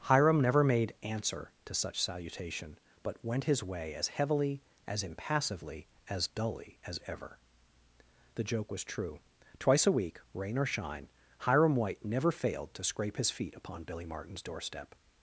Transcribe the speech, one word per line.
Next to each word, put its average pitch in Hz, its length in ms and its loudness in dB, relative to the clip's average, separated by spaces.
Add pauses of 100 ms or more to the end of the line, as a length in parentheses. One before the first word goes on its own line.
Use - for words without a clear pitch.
Hiram 147 360 6
never 135 220 6
made 117 400 4
answer 110 500 -6 (120)
to - 80 -10
such - 280 -2
salutation, 85 800 -6 (240)
but - 200 -6
went 120 200 -2
his 143 200 2
way 85 300 -6
as 73 160 -4
heavily, 143 520 0 (260)
as 104 160 -4
impassively, 82 840 -4 (220)
as 95 180 -2
dully - 580 -6
as 85 200 -8
ever. - 340 -10 (960)
The 117 80 -2
joke 107 300 -2
was 101 140 -6
true. 85 340 -4 (400)
Twice 139 280 6
a 196 60 6
week, 98 280 0 (120)
rain 101 240 -4
or 139 80 2
shine, 73 460 -4 (300)
Hiram 147 340 6
White 107 300 0
never 131 260 2
failed 76 440 -2
to 92 100 -8
scrape - 320 -2
his - 140 0
feet - 240 -6
upon 85 280 -12
Billy 85 220 -8
Martin's 80 380 -10
doorstep. 76 520 -10 (280)